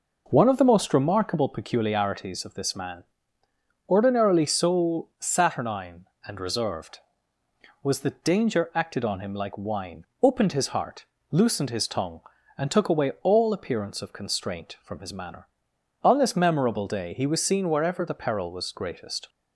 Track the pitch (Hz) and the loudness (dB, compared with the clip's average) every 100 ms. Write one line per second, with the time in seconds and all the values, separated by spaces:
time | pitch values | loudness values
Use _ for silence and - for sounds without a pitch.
0 | _ _ _ 127 226 262 262 214 - 143 | _ _ _ 6 6 6 6 6 4 2
1 | 143 208 208 156 131 - - 120 107 104 | 2 0 0 0 -2 -2 -4 0 0 0
2 | 101 95 98 90 110 - 95 101 90 87 | 0 -4 -8 -10 -10 -8 -8 -6 -10 -12
3 | _ _ _ _ _ _ _ _ - 185 | _ _ _ _ _ _ _ _ 0 4
4 | 254 240 214 175 151 - 175 180 170 165 | 4 4 4 4 2 2 2 2 0 -2
5 | - _ - - 170 - 117 104 90 85 | -8 _ -4 2 2 0 -6 -6 -8 -16
6 | 92 _ - 101 92 113 110 80 - - | -20 _ -14 -8 -4 -2 -2 -4 -12 -20
7 | _ _ _ _ _ _ - _ 139 135 | _ _ _ _ _ _ -20 _ -2 0
8 | 139 - - 175 220 170 165 160 160 131 | -2 -2 0 2 2 0 -2 -4 -4 -2
9 | 113 95 101 101 101 - 101 107 92 82 | -4 -4 -6 -6 -8 -6 -6 -6 -8 -14
10 | - _ 262 262 196 135 - 101 78 - | -20 _ 2 4 0 0 -2 -4 -6 -12
11 | _ _ _ 151 226 - 135 117 - - | _ _ _ 2 2 2 -4 -4 -4 -4
12 | 90 82 - _ _ - 139 - - 156 | -6 -10 -20 _ _ -6 0 0 2 2
13 | 135 - 180 214 226 214 - 113 101 - | 0 0 2 4 4 -4 -4 -4 -4 -10
14 | 101 - 98 - 107 87 82 - - 85 | -12 -12 -8 -6 -6 -8 -12 -20 -14 -12
15 | 95 98 87 92 - _ _ _ _ _ | -12 -12 -12 -14 -20 _ _ _ _ _
16 | 180 269 262 180 175 156 123 110 98 104 | 4 4 2 4 2 4 0 0 -4 -4
17 | 87 104 139 160 - 196 180 151 165 185 | -4 -4 -2 -2 0 0 0 0 -2 -4
18 | 165 147 - 104 87 90 87 - 90 - | -6 -4 -4 -2 -4 -6 -10 -6 -8 -8
19 | - - - _ _ | -12 -12 -12 _ _